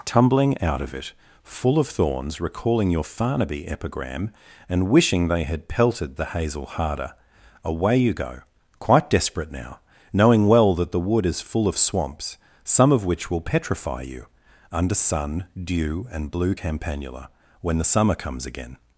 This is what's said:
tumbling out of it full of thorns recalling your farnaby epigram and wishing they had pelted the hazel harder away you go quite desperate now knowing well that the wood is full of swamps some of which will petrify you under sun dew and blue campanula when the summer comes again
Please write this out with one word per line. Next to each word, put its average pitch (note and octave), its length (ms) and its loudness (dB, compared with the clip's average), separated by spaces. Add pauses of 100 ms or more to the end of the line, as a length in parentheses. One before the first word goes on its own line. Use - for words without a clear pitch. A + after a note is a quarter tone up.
tumbling C3 560 4
out D2 200 0
of C#2+ 120 -10
it C2 200 -12 (300)
full C#3 360 0
of C#3+ 80 0
thorns C#2+ 540 -2
recalling G2+ 500 0
your E2 120 0
farnaby A2+ 640 -4
epigram C#2 640 -8 (380)
and F#2 200 0
wishing G2+ 380 4
they E2+ 160 0
had D#2 240 -6
pelted A2+ 480 0
the D#2 100 -4
hazel D2 400 -6
harder D2 480 -6 (500)
away E2+ 340 0
you B2 160 2
go B1+ 260 -8 (400)
quite C#3+ 300 4
desperate D#2+ 420 0
now B1+ 280 -12 (340)
knowing G#2+ 340 6
well G#2+ 280 6
that E2+ 180 -2
the F2+ 80 0
wood F#2 260 0
is D#2+ 140 0
full A2 260 -2
of F2 100 0
swamps - 600 -4 (260)
some C#3 280 6
of G#2+ 120 2
which F2 260 -2
will E2+ 100 0
petrify D2 640 -4
you C2 240 -12 (440)
under F2+ 240 0
sun D#2 520 -4 (160)
dew E2+ 480 -2
and D2+ 200 -6
blue F2+ 240 0
campanula C#2+ 760 -6 (320)
when E2 180 0
the D#2+ 60 0
summer G#2+ 320 2
comes B1+ 320 -8
again B1+ 320 -12 (200)